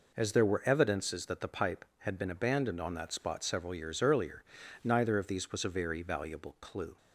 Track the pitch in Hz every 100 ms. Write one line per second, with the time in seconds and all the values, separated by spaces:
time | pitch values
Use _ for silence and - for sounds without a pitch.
0 | _ - 110 117 107 101 - 143 131 101
1 | - 90 - - - - 98 85 - _
2 | - 92 95 87 117 139 123 85 85 82
3 | 82 - 85 82 - 95 85 90 80 80
4 | 123 143 80 - - - - - 120 120
5 | 113 104 92 95 - 95 101 90 85 82
6 | 85 76 78 78 76 - - 98 80 -
7 | _